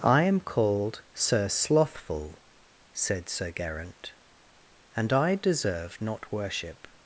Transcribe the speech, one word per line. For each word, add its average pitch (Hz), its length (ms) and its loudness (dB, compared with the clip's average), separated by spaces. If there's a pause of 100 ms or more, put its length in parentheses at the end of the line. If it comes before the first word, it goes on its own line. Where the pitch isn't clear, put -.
'I 131 200 8
am 190 180 4
called 104 640 0 (100)
Sir 104 340 2
Slothful,' 85 920 0 (500)
said - 380 -4
Sir 87 220 -6
Geraint, 82 640 -8 (840)
'and 113 180 0
I 156 220 2
deserve 101 680 -2
not 110 300 -6
worship. 98 560 -6 (180)